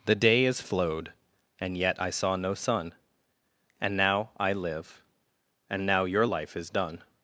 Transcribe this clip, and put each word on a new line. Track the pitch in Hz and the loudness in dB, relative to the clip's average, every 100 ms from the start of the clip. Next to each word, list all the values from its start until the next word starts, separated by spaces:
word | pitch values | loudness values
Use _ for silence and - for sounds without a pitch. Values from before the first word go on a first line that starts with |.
The | - | 2
day | 107 113 120 | 4 6 6
is | 131 123 | 2 0
flowed, | - 92 87 80 82 - _ _ _ _ | -2 0 0 -2 -8 -18 _ _ _ _
and | 95 90 | -6 0
yet | 92 - | 0 0
I | 92 | -4
saw | - 95 | -2 -2
no | 92 92 | 0 -2
sun; | 101 - 110 85 - _ _ _ _ _ _ _ _ | -2 -2 -2 -4 -14 _ _ _ _ _ _ _ _
And | 101 | -2
now | 98 95 101 110 - | 2 2 2 -2 -4
I | 98 | -2
live, | 98 87 78 80 - _ _ _ _ _ _ _ | -2 -4 -6 -10 -20 _ _ _ _ _ _ _
and | 98 | -4
now | 98 95 | 0 2
your | 92 98 | 2 2
life | 117 85 78 90 | 0 -2 -6 -8
is | 85 | -4
done. | 104 87 85 - _ | -2 -4 -6 -18 _